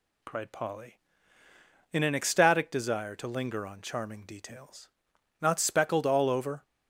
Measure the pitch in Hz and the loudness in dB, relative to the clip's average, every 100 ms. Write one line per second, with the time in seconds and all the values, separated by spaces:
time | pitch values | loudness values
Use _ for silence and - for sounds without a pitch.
0 | _ _ - 117 110 - 110 101 120 _ | _ _ -12 -10 -10 -10 -8 -8 -16 _
1 | _ _ _ _ _ - _ _ _ 156 | _ _ _ _ _ -20 _ _ _ 0
2 | 151 139 - - 165 165 156 135 117 107 | 0 0 0 6 6 6 0 -4 -2 -2
3 | 104 104 123 127 127 110 101 98 - 123 | -4 -10 -8 -6 -4 -6 -8 -12 -8 -6
4 | 110 107 101 104 - 120 131 - - _ | -8 -12 -16 -16 -16 -18 -20 -20 -20 _
5 | _ _ _ _ 160 165 - 160 156 160 | _ _ _ _ 0 2 2 4 4 2
6 | 135 139 135 127 135 143 _ _ | 4 4 4 2 -2 -10 _ _